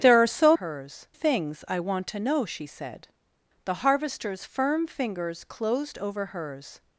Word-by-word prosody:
"There 245 -3 +11
are 230 - +8
so 310 +7 +6
hers 150 - -4
things 175 - -1
I 180 - -1
want 185 0 -2
to 205 - -5
know," 270 +4 +1
she 155 -4 -7
said. 145 - -12 0.5
The 185 +3 -3
Harvester's 275 -8 +1
firm 295 +5 +1
fingers 175 - -4
closed 250 +7 -3
over 205 0 -4
hers. 150 -7 -9
205 Hz, 155 wpm, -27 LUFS, 175-275 Hz, 0.5 s, There